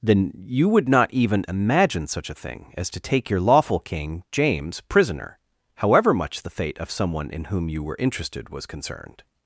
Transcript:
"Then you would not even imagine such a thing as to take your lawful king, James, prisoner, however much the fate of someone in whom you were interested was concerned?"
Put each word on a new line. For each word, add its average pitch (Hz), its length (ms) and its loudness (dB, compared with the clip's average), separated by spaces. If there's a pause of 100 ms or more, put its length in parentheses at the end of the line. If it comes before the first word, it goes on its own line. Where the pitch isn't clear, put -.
"Then 101 320 4
you 123 320 0
would 208 220 4
not 131 240 4
even 107 340 2
imagine 101 600 0
such - 220 -8
a 76 60 -10
thing - 400 -12
as 87 140 -6
to - 100 -10
take 135 300 -2
your 98 100 2
lawful 110 400 4
king, 80 520 -8
James, 90 500 -2
prisoner, 98 580 0 (360)
however 170 380 4
much 85 280 -2
the - 80 -10
fate 78 300 -6
of 85 100 -8
someone 78 400 -4
in 80 160 -8
whom 85 240 -2
you 78 140 -4
were 76 160 -6
interested - 500 -4
was 69 160 -10
concerned?" - 580 -12 (220)